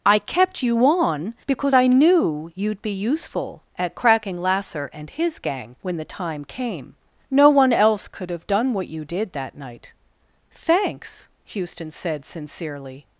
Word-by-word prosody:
"I 205 +1 +7
kept 360 - 0
you 235 0 +3
on 220 - +2
because 275 0 +1
I 255 -1 +7
knew 255 - +4
you'd 210 +1 -3
be 215 - -4
useful 220 +11 -4
at 180 -1 -3
cracking 220 -6 +3
Lasser 185 -6 -1
and 150 0 -12
his 330 +1 -3
gang 125 -3 -6
when 180 -2 -4
the 155 - -6
time 160 -6 -7
came. 245 - -7 0.4
No 285 +2 +8
one 270 -3 +6
else 215 -2 +4
could 185 -2 -10
have 170 -2 -7
done 230 +6 +1
what 190 -3 -3
you 155 -1 -8
did 185 +7 -4
that 135 -2 -7
night." 130 -4 -14 0.6
"Thanks," 355 +4 -1 0.2
Houston 175 -5 -7
said 155 -3 -5
sincerely. 145 -4 -10
195 Hz, 160 wpm, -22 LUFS, 155-250 Hz, 0.6 s, No